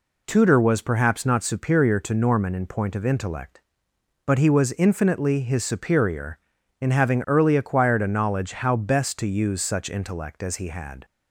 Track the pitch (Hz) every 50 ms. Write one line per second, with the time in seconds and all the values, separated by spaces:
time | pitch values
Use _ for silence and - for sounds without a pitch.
0 | _ _ _ _ _ - - 214 226 185 147 127 113 113 113 110 - - 120 113
1 | 123 117 113 - - 131 123 113 - - 120 98 - - 160 165 143 117 107 101
2 | - - 113 110 117 123 120 110 98 92 92 92 92 - - 113 104 101 - 104
3 | 98 123 135 127 - 95 80 71 65 - _ - _ _ _ _ _ _ _ _
4 | _ _ _ _ _ - 139 131 151 156 143 143 139 123 - - 175 202 196 -
5 | 208 190 175 - 143 143 139 143 131 117 135 123 - - 117 101 - - 170 156
6 | 117 95 82 73 71 76 76 _ _ _ _ _ _ _ _ _ 131 131 131 139
7 | 135 120 127 123 - - 139 156 156 156 151 143 127 - - 131 127 123 120 110
8 | 104 98 101 107 107 104 101 95 95 92 - - 131 127 127 113 107 101 135 139
9 | 131 - - - 117 104 98 104 107 104 98 92 - - 104 92 - - - 101
10 | 95 - 95 85 78 73 - _ 98 92 87 - 95 82 78 90 76 71 67 65
11 | - _ _ _ _ _